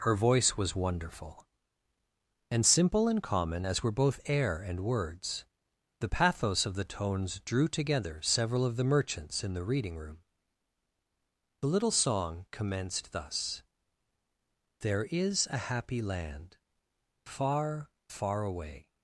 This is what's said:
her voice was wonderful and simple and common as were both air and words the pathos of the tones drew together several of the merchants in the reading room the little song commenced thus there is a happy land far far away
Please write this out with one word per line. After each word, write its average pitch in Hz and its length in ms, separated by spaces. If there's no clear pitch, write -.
her 113 140
voice 120 420
was 98 180
wonderful 90 680
and 117 160
simple 185 420
and 220 140
common 87 460
as 95 180
were 117 80
both 135 340
air 127 360
and 90 180
words 92 640
the 110 80
pathos 117 640
of 95 80
the 95 100
tones 98 560
drew 131 260
together 127 540
several 120 420
of 120 140
the 127 80
merchants 139 580
in 95 120
the 87 100
reading 104 320
room 78 260
the 139 60
little 208 220
song 90 600
commenced 95 600
thus - 500
there 104 240
is 190 460
a 139 60
happy 120 460
land 87 560
far 151 640
far 104 340
away 85 460